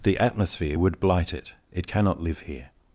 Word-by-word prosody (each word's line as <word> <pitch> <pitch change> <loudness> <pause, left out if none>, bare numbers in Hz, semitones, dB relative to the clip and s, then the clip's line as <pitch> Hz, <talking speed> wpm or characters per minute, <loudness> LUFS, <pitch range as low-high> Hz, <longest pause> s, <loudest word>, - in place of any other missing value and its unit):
The 100 -3 +4
atmosphere 100 -9 +1
would 95 +3 +2
blight 90 -2 +3
it, - - -10 0.2
it 90 -1 -5
cannot 95 -3 +2
live 85 -2 -4
here. - - -12
90 Hz, 185 wpm, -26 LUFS, 85-100 Hz, 0.2 s, The